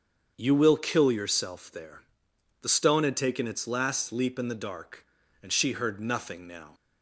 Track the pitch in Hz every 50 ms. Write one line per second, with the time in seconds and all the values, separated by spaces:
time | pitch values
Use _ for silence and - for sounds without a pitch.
0 | _ _ _ _ _ _ _ - 110 131 143 143 151 156 151 151 - - - 165
1 | 147 135 120 104 101 101 - - - 92 90 - - - - 87 80 78 76 -
2 | _ _ _ _ _ _ _ _ _ _ _ _ - 117 - - - 151 151 156
3 | 151 143 123 - 139 131 123 - 120 113 104 - - 113 120 123 131 135 131 -
4 | - - 113 120 127 123 127 - 123 120 117 107 110 104 92 85 85 _ - -
5 | _ _ _ _ _ _ _ _ - 92 - - - 135 113 - 120 113 98 98
6 | 110 117 123 110 - - 92 85 90 87 85 85 80 76 78 _ _ _ _ _